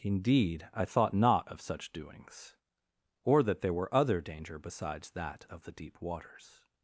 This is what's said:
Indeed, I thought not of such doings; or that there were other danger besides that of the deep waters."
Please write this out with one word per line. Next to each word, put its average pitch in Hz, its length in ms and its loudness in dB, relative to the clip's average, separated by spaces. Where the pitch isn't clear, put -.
Indeed, 101 680 2
I 110 120 0
thought 110 280 2
not 107 360 4
of - 120 -14
such - 320 -10
doings; - 640 -16
or 143 200 6
that 104 180 0
there 90 140 0
were 90 200 -2
other 123 260 4
danger 78 380 -10
besides 76 520 -10
that 76 400 -10
of - 140 -16
the - 80 -14
deep - 280 -16
waters." - 640 -12